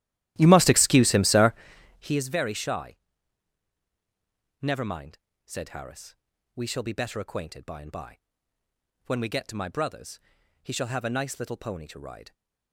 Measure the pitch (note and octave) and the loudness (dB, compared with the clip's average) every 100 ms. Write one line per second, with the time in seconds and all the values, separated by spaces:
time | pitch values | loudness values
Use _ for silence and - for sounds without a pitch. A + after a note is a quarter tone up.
0 | _ _ _ - D#3+ F#3 - B2+ - C#3 | _ _ _ 6 8 10 8 4 6 6
1 | A#2 G#2 F#2+ G#2+ A2+ - - - - _ | 6 4 6 6 6 2 -20 -20 -20 _
2 | - D3 C3 E3+ B2 G#2+ - G#2 C2 _ | -4 -4 -2 -6 -4 -6 -6 -6 -8 _
3 | _ _ _ _ _ _ _ _ _ _ | _ _ _ _ _ _ _ _ _ _
4 | _ _ _ _ _ _ C#3 C3+ A2+ E2 | _ _ _ _ _ _ -6 -4 -4 -8
5 | D2 - _ _ _ - D#2 D2 C2 - | -12 -20 _ _ _ -12 -10 -12 -14 -18
6 | - _ _ _ _ - A#2+ C3+ A#2 A2 | -20 _ _ _ _ -10 -8 -6 -6 -6
7 | A#2+ G#2+ F#2+ G#2 D#2+ C#2 C2+ D#2 D2+ E2+ | -6 -8 -8 -8 -8 -14 -14 -14 -12 -14
8 | B1+ A1+ _ _ _ _ _ _ _ _ | -14 _ _ _ _ _ _ _ _ _
9 | - B2 A2+ C3+ - G#2+ F#2 D3 D#3 - | -6 -4 -4 -6 -8 -8 -6 -6 -6 -8
10 | - - _ _ _ _ - - A#2+ B2+ | -18 -20 _ _ _ _ -10 -6 -4 -4
11 | A#2 B2+ C#3 - A#2 A#2 A#2 F2+ D2+ D2 | -4 -4 -6 -8 -10 -8 -8 -10 -12 -16
12 | C#2 A1+ A1+ _ _ _ _ | -16 -18 -20 _ _ _ _